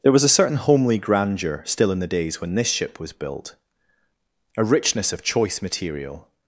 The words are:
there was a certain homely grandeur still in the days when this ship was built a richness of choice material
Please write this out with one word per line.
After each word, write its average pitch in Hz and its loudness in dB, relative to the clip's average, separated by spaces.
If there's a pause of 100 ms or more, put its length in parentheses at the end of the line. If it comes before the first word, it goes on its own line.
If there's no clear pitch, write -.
there 139 6
was 139 6
a 139 4
certain 156 2
homely 131 2
grandeur 98 0
still 104 2
in 92 -2
the 90 -4
days 82 -4
when 85 -6
this 113 0
ship - -6
was 80 -10
built 69 -10 (1000)
a 113 2
richness 117 0
of - -8
choice - -2
material 76 -8 (180)